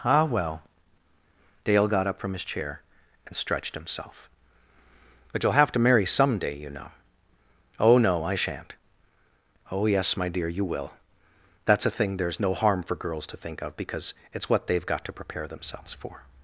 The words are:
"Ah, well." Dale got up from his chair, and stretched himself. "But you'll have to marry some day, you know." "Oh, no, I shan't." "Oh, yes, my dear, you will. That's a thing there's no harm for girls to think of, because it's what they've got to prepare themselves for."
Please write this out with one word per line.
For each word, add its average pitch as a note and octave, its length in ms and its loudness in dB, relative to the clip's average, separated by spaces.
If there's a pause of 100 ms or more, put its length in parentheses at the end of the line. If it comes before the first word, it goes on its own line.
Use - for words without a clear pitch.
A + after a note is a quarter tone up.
"Ah, C#3 200 6
well." F2+ 400 -2 (1000)
Dale G#2 240 4
got G2 200 0
up F#2+ 120 -6
from G2 140 -4
his F#2+ 100 -8
chair, D#2 380 -8 (460)
and - 100 -12
stretched - 380 -4
himself. - 560 -12 (1000)
"But A2 120 -4
you'll A2+ 160 4
have D3 140 4
to A#2+ 60 2
marry A#2 280 4
some C3+ 320 2
day, D2 160 -4
you D2 160 -10
know." C#2 200 -12 (880)
"Oh, A#2 180 8
no, F#2 260 4
I F#2 120 -2
shan't." - 400 -6 (920)
"Oh, G2 160 0
yes, G2 320 2
my F2+ 140 -2
dear, E2+ 180 -2
you F2 160 -2
will. D2 300 -4 (720)
That's G#2 200 4
a A2 60 2
thing G2 240 -2
there's F2 240 -4
no F#2+ 140 0
harm F#2+ 280 2
for F2 140 -4
girls D#2+ 320 -6
to - 100 -12
think D#2+ 240 -10
of, D2+ 140 -8
because - 380 -6 (180)
it's - 160 -4
what - 200 0
they've F2+ 180 0
got - 180 -4
to - 160 -12
prepare D#2 280 -8
themselves - 460 -12
for." - 300 -12 (200)